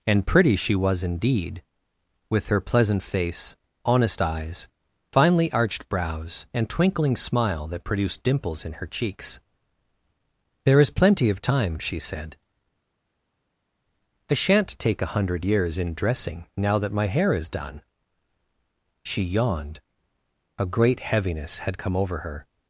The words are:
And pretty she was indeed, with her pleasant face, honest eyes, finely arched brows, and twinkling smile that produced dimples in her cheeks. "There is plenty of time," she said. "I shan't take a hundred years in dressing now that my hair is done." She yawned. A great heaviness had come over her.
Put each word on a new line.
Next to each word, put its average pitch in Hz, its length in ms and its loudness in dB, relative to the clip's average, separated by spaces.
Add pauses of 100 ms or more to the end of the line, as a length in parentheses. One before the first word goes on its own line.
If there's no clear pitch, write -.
And 101 180 4
pretty 160 300 4
she 101 200 0
was 95 280 0
indeed, 87 580 -2 (680)
with 107 180 0
her 101 140 2
pleasant 104 420 2
face, - 520 -4 (300)
honest 120 360 2
eyes, 82 460 -4 (440)
finely 165 400 4
arched 117 380 -2
brows, 82 640 -6
and 117 160 0
twinkling 160 460 2
smile 101 520 -2
that 85 160 -8
produced 98 400 -2
dimples 123 420 -2
in - 80 -8
her 90 140 -10
cheeks. - 520 -8 (1200)
"There 135 160 6
is 147 100 6
plenty 185 400 4
of 98 120 -2
time," 110 360 0
she 82 220 -6
said. 78 360 -6 (1900)
"I 147 60 2
shan't 196 440 2
take 110 220 0
a - 140 -4
hundred 90 320 0
years 92 340 2
in 87 160 -2
dressing 85 600 -2
now 104 240 0
that 101 140 -2
my 104 120 0
hair 151 280 0
is 82 140 -2
done." 73 360 -10 (1200)
She - 180 -4
yawned. 87 580 -2 (760)
A 98 80 -2
great 117 360 2
heaviness 87 580 -2
had 95 180 -4
come 92 180 -2
over 90 240 0
her. 73 280 -10 (220)